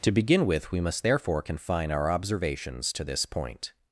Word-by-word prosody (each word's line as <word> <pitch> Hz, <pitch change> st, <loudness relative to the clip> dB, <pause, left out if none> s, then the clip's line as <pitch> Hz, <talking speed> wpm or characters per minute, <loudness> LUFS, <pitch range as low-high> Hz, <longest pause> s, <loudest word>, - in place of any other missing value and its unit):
To 110 Hz, -, +4 dB
begin 155 Hz, -, +5 dB
with 75 Hz, -1 st, 0 dB
we 90 Hz, -1 st, -1 dB
must 85 Hz, -1 st, -2 dB
therefore 75 Hz, -, +2 dB
confine 80 Hz, 0 st, -3 dB
our 75 Hz, +2 st, +1 dB
observations 85 Hz, -, -2 dB
to -, -, -5 dB
this -, -, -1 dB
point. -, -, -7 dB
85 Hz, 185 wpm, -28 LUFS, 75-100 Hz, -, begin